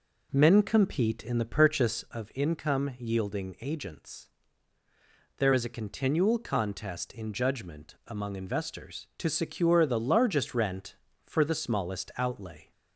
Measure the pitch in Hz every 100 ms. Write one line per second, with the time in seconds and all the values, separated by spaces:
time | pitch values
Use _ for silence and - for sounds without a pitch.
0 | _ _ _ 139 151 202 202 220 202 -
1 | 113 113 110 120 117 - 156 - 117 -
2 | - 117 104 - 143 165 151 139 139 123
3 | 120 113 104 98 95 - 127 151 92 78
4 | - - - _ _ _ _ _ _ _
5 | _ _ _ _ 135 131 120 - 107 -
6 | 135 156 196 233 - 135 104 - 104 87
7 | - - 110 104 127 135 92 76 73 -
8 | - 104 101 98 92 131 - - 80 -
9 | - - 160 - 165 - 170 170 151 117
10 | 117 190 247 160 - 120 101 92 - _
11 | _ _ _ - 147 160 - 107 90 92
12 | - - 127 123 95 87 - _ _